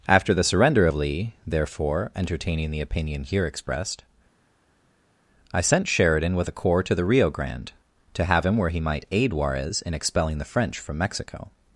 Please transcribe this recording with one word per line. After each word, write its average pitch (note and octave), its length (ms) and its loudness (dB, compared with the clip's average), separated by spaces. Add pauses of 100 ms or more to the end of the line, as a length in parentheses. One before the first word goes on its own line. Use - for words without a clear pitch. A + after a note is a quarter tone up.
After F#2+ 260 6
the F2 100 4
surrender G#2+ 440 4
of D#2 100 4
Lee, D2+ 400 -4 (100)
therefore, D#2 680 -2
entertaining D#2+ 560 -4
the D2+ 100 -4
opinion D2 440 -4
here F#2+ 200 0
expressed, D2+ 600 -6 (1500)
I F2+ 80 0
sent D3 260 2
Sheridan E2+ 480 2
with F2 140 0
a - 40 -8
corps F2+ 300 2
to - 120 0
the F2 100 0
Rio G#2 260 4
Grande - 420 -8 (420)
to F2 100 -2
have E2+ 240 2
him G#2 100 4
where F2 140 2
he E2+ 100 -2
might D2+ 300 -2
aid A2+ 220 0
Juarez C#2+ 500 -2
in E2 120 -4
expelling D#2 440 -2
the C#2+ 100 -8
French - 300 -2
from D2+ 200 -8
Mexico. - 520 -6 (240)